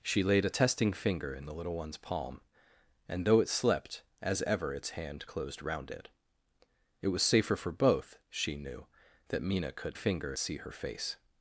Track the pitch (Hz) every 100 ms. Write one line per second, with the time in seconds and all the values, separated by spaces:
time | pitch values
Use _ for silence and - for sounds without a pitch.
0 | - - 95 101 95 - 127 - 107 92
1 | 107 87 69 67 71 76 85 85 78 76
2 | - 87 65 65 _ _ _ _ _ _
3 | - 87 87 113 - - 120 87 - -
4 | _ _ - 95 - 101 78 69 - -
5 | 78 69 - - 71 - 76 78 67 -
6 | - _ _ _ _ _ _ _ _ _
7 | 98 90 - 113 - 98 90 78 135 82
8 | - - _ - - 73 71 62 - _
9 | - _ _ - 87 95 76 - 80 -
10 | 110 87 71 - - 78 - - 65 -
11 | - - _ _